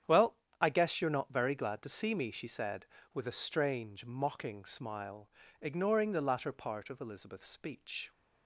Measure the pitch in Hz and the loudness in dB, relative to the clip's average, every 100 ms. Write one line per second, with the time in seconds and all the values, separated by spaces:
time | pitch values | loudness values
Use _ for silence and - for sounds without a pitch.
0 | - 165 226 _ _ _ 165 147 170 - | 8 8 8 _ _ _ 4 6 4 2
1 | 165 147 - 131 123 143 113 107 - - | 2 0 0 2 2 0 -2 -4 -6 -2
2 | 214 214 117 - 120 - 107 98 - - | -2 0 -2 -4 -8 -4 -4 -4 -10 -20
3 | - 139 120 - - 160 143 127 110 101 | -8 -6 -6 -6 -2 2 2 0 -6 -12
4 | 120 127 143 - 127 104 95 - 120 104 | -10 -2 -2 -2 -8 -8 -10 -6 -6 -6
5 | 101 104 104 _ - _ 151 160 196 220 | -6 -10 -16 _ -20 _ -6 0 4 4
6 | 214 180 139 123 147 - 127 107 - 131 | 4 2 2 0 -2 -4 -6 -6 -8 -8
7 | 117 101 101 101 - - - 123 - - | -8 -8 -12 -14 -12 -10 -10 -12 -10 -10
8 | - _ _ _ | -10 _ _ _